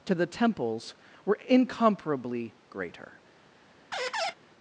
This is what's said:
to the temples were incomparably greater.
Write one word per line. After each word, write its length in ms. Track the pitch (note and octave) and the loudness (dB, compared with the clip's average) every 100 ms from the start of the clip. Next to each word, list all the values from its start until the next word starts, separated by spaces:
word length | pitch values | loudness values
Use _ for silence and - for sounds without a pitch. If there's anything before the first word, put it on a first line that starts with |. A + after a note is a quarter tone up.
to 100 | - | 0
the 100 | F3 | 0
temples 680 | E3+ - A#3 G3 A#2 A2+ - - - - | 0 2 0 2 -4 -4 -10 -20 -20 -8
were 120 | - G#3 - | -2 -2 4
incomparably 1080 | B3+ B3 - A3+ G3 D#3+ C#3 A#2+ A#2+ A2+ - _ | 4 4 4 2 2 -2 -4 -2 -6 -6 -12 _
greater. 500 | G2 F2 - - - - - - _ - - - F5 B4 A5 F5 - _ _ | -8 -8 -8 -20 -20 -20 -20 -20 _ -20 -20 -12 -8 -6 -4 -6 -8 _ _